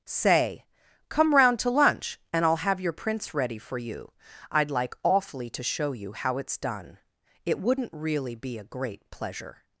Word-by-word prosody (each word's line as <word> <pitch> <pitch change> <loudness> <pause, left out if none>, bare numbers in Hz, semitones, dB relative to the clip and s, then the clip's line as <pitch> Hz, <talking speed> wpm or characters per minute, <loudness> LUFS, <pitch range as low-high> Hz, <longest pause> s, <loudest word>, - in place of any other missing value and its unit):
Say, - - +3 0.4
come 310 -1 +4
round 250 -4 +8
to 245 - +1
lunch 285 +4 +3
and 165 0 +3
I'll 160 0 +4
have 185 +3 0
your 175 -2 -1
prints 220 +4 -4
ready 125 -6 -1
for 120 +4 -8
you. 120 -2 -8 0.4
I'd 150 -1 +2
like 125 -2 -2
awfully 190 -11 +1
to 125 - -6
show 145 +3 -1
you 100 -6 -9
how 130 +3 -2
it's 135 - -4
done. 100 -8 -7 0.5
It - - 0
wouldn't 250 +2 0
really 150 -5 -3
be 120 0 -7
a 105 - -11
great 120 0 -8
pleasure." - - -9
145 Hz, 180 wpm, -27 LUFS, 120-195 Hz, 0.5 s, round